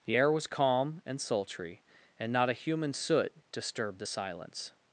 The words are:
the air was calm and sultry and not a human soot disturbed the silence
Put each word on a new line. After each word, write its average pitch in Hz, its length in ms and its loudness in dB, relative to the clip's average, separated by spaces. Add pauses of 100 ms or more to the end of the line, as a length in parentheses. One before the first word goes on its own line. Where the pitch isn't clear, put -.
the 110 120 2
air 139 180 6
was 156 140 0
calm 139 580 2
and 135 160 -6
sultry 98 600 -4 (400)
and 113 120 -2
not 123 160 4
a 123 60 0
human 156 400 -2
soot - 380 2 (200)
disturbed 107 460 -6
the 104 80 -8
silence - 720 -8 (200)